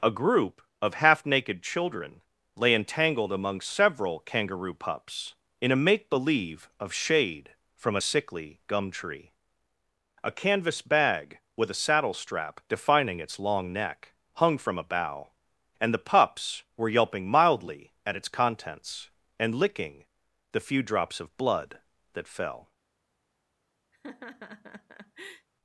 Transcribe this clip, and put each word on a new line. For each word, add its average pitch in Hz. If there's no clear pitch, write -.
A 110
group 123
of 104
half 156
naked 123
children 117
lay 120
entangled 117
among 98
several 113
kangaroo 92
pups, -
in 127
a 131
make 180
believe 127
of 101
shade 95
from 107
a 101
sickly 82
gum 101
tree. 73
A -
canvas 185
bag, 113
with 113
a -
saddle 151
strap 78
defining 113
its 78
long 98
neck, 98
hung 165
from 95
a 80
bough, 78
and 117
the -
pups -
were 113
yelping 110
mildly 110
at 101
its -
contents, -
and 113
licking 87
the 110
few 135
drops 98
of 80
blood 98
that 85
fell. 67